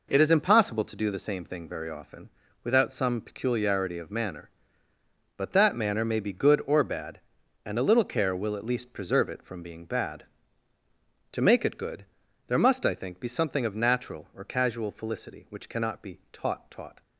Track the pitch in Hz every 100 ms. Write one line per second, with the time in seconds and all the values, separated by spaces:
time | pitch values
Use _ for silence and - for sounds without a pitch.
0 | _ 139 151 160 - 220 - 110 104 101
1 | 107 98 - 95 85 90 82 85 82 76
2 | 76 85 98 _ _ _ 120 131 131 -
3 | 127 120 120 - 131 117 104 98 95 87
4 | 82 107 107 76 - _ _ _ _ _
5 | _ _ _ - 98 185 214 - 107 104
6 | 113 110 101 92 139 147 - 151 101 85
7 | 78 78 _ _ _ _ 101 107 143 233
8 | 190 120 98 92 107 104 107 123 - -
9 | 90 131 90 82 - 90 85 82 82 123
10 | 92 76 - _ _ _ _ _ _ _
11 | _ _ _ - 139 233 - - 85 85
12 | - _ _ _ _ 123 233 262 107 90
13 | 92 90 120 - 160 143 117 101 120 123
14 | - 80 - - 98 127 127 117 107 -
15 | 110 117 - 90 - 104 - 117 113 87
16 | 98 87 _ - 127 - _ - 80 -
17 | _